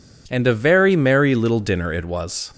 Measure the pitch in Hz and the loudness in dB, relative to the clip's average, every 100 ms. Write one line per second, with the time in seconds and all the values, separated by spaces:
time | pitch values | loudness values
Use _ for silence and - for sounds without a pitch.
0 | - - - 127 123 110 139 185 196 180 | -20 -20 -8 -2 0 0 2 2 4 2
1 | 131 135 143 123 113 117 104 90 85 82 | 2 2 2 2 0 0 0 -2 -2 -6
2 | 85 87 85 - - | -6 -8 -8 -10 -14